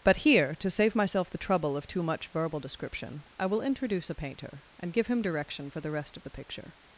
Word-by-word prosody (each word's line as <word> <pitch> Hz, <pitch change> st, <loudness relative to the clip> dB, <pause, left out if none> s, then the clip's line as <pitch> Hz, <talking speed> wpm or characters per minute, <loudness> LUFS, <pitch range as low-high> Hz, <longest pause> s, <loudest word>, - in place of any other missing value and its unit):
But 190 Hz, -1 st, +7 dB
here, 155 Hz, -, +6 dB
to 190 Hz, +3 st, -1 dB
save 215 Hz, +3 st, +4 dB
myself 195 Hz, -4 st, +2 dB
the -, -, -7 dB
trouble 155 Hz, -7 st, +1 dB
of 145 Hz, -, -6 dB
too 185 Hz, -, -3 dB
much 160 Hz, -1 st, -2 dB
verbal 160 Hz, -1 st, -2 dB
description, 135 Hz, +1 st, -8 dB, 0.2 s
I 190 Hz, -, +1 dB
will 210 Hz, +4 st, +1 dB
introduce 260 Hz, -11 st, -1 dB
a 170 Hz, -, -5 dB
painter, 140 Hz, -1 st, -10 dB, 0.2 s
and 175 Hz, -1 st, -6 dB
give 230 Hz, +1 st, +2 dB
him 245 Hz, -1 st, +2 dB
direction 150 Hz, -6 st, -3 dB
for 155 Hz, +3 st, -8 dB
the 155 Hz, 0 st, -5 dB
rest 150 Hz, -2 st, -5 dB
of -, -, -13 dB
the -, -, -12 dB
picture. -, -, -12 dB
170 Hz, 230 wpm, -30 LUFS, 150-205 Hz, 0.2 s, But